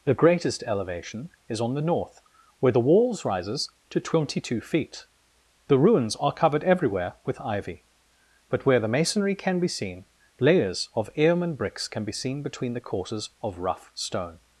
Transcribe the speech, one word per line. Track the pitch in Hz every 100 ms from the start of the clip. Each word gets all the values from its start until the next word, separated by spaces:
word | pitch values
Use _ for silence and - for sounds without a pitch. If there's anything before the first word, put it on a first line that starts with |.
The | -
greatest | 123 165 175 139 -
elevation | - 98 90 87 - 107 160 _ _
is | 110
on | 117
the | 139
north, | 156 147 87 - _ _ _ _
where | 127
the | 123
walls | 120 185 247 208
rises | - 95 92 123 - _ _
to | 180
twenty | - 165 147 175
two | - 117
feet. | - 165 - - - _ _ _ _ _ -
The | 135
ruins | 175 202 113
are | - 143
covered | - 160 147
everywhere | 160 180 131 95 90 -
with | - -
ivy, | 135 101 95 82 _ _ _ _ _ _ _
but | -
where | 135 127
the | 107
masonry | 127 165 208 196
can | 196 - 180
be | 180
seen, | - 98 90 - _ _ _
layers | 127 180 101 - -
of | 117 107
Eoman | - 156 175 175
bricks | 139 98 - -
can | 113
be | 104
seen | - 131 139
between | 143 - 127
the | 120
courses | - 104 90 110 - _
of | 110 90
rough | 90 - -
stone. | - - 107 87 82 _ _